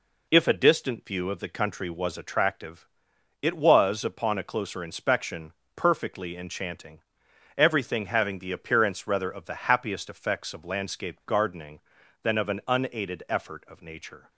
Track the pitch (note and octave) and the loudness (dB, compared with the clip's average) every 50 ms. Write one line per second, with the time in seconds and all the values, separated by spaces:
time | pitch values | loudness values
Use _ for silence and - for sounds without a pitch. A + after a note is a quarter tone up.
0 | _ _ _ _ _ _ D#3 E3 D#3+ - G#2+ F2 B2 C#3+ E3 - - C3+ A#2 - | _ _ _ _ _ _ 4 6 6 6 0 6 6 6 6 6 0 -4 -6 -6
1 | _ - G2 F#2 F2+ F#2 G2 F2 G#2 F2+ - - G#2+ G2+ - - G2 F2 E2 E2 | _ -6 -4 -2 -2 -2 -4 -4 -6 -10 -2 -2 -2 -2 -2 -6 -6 -6 -4 -2
2 | F2+ F2+ F2 F2 D#2+ - - A2 G2 G2 - _ - E2 E2+ - - _ _ _ | -2 -2 -2 -6 -12 -4 0 2 2 2 0 _ -14 -14 -14 -16 -20 _ _ _
3 | _ _ _ _ _ _ _ _ - D#3 F3 D#3+ C#3+ E3 D3 A2+ G2 F#2+ G#2+ G#2+ | _ _ _ _ _ _ _ _ -2 -2 -2 4 6 8 8 8 8 4 0 -2
4 | - A2 - - A#2+ A2 G#2 G2+ - - - A2 G2+ - - F#2 E2+ E2 - - | -4 -6 -6 -2 -2 0 0 -2 -4 -4 -4 -4 -4 -4 -6 -8 -8 -8 -10 -4
5 | _ C#3 B2+ B2 - - - E2 D#2+ D#2 - _ _ _ _ - - F3 E3 - | _ 0 0 0 0 -8 -8 -10 -10 -14 -18 _ _ _ _ 0 2 2 2 2
6 | - A2+ - - F2+ E2+ F2 F2+ F2+ F2 - - F#2+ F2 F2 - - D#2 D#2 - | -2 -8 -6 -8 -8 -8 -8 -8 -10 -10 -8 -6 -6 -6 -8 -10 -14 -20 -20 -20
7 | _ _ _ _ _ _ _ _ _ _ _ - D3 D#3+ D#3+ D3 B2+ - B2+ A2+ | _ _ _ _ _ _ _ _ _ _ _ 4 4 4 4 2 0 0 -2 -4
8 | G2+ F#2 A2+ A2+ G#2 G2+ G2 F2+ F#2 F#2 F2+ - _ - B2+ A#2 A2 G2+ F#2 - | -2 0 0 0 0 0 -2 -6 -6 -6 -8 -8 _ 2 4 4 4 4 2 -4
9 | - G#2+ G2+ F#2+ F#2 F#2 - G2+ E2+ - E2 - - - B2 B2 - A2+ F#2 - | -2 -2 0 0 0 -4 -6 -8 -10 -10 -10 -4 2 2 2 4 2 -4 -6 -6
10 | - - - - - A2 G2+ - - - - E2+ D#2 E2+ F#2+ G2 G2 F#2 - - | -8 -12 -14 -6 -2 -2 -2 -2 -4 -12 -12 -10 -6 -4 -4 -4 -4 -6 -8 -8
11 | G2+ F2+ E2 _ _ - A#2 G#2 G#2+ G#2 F2+ E2+ D2+ D2 D2+ D#2 _ _ _ _ | -8 -8 -8 _ _ 0 2 2 2 0 -2 -10 -14 -14 -16 -20 _ _ _ _
12 | _ _ _ _ _ A2+ A2 A2 G#2 F#2+ G2 G2 _ - B2+ B2+ C3 - - A2+ | _ _ _ _ _ 0 0 0 0 0 -2 -4 _ 0 0 0 0 -2 -4 -6
13 | G2+ F2 F2+ - - - A2+ G2 - - E2 D2+ _ - E2 - E2 E2 D#2+ D#2+ | -6 -6 -6 -10 -4 -4 -4 -4 -4 -6 -16 -16 _ -20 -20 -18 -16 -14 -14 -14
14 | - - D2+ D2+ B1+ _ _ | -14 -16 -16 -18 -20 _ _